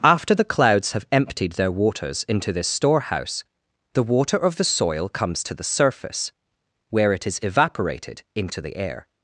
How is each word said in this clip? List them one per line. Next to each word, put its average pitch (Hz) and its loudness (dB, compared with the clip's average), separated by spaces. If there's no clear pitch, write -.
After 170 4
the 208 4
clouds 110 2
have 107 -4
emptied 127 0
their 92 0
waters 90 -2
into 107 0
this 87 -2
storehouse, - 0
the 131 2
water 123 2
of 175 0
the 185 0
soil 85 0
comes 87 -4
to - -8
the 87 -10
surface, - -2
where 107 2
it 92 -2
is 98 -4
evaporated 98 -2
into 95 -4
the - -10
air. 85 -8